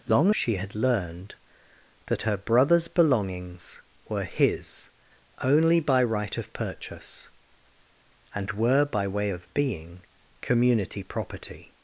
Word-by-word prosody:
Long 145 - +5
she 120 - +1
had 100 +2 -6
learned 100 -6 -1 0.7
that - - -1
her 105 -1 +1
brother's 135 - +4
belongings 95 - 0 0.3
were - - -2
his - - -1 0.5
only 160 +5 +5
by 130 -4 +3
right 105 -3 -1
of - - -6
purchase, - - -7 1.0
and 100 -1 -3
were 125 +7 +3
by 105 -8 -1
way 105 +1 -1
of 90 -1 -9
being 90 - -3 0.4
community 120 -5 +2
property. 95 - -7
110 Hz, 115 wpm, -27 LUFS, 95-135 Hz, 1.0 s, Long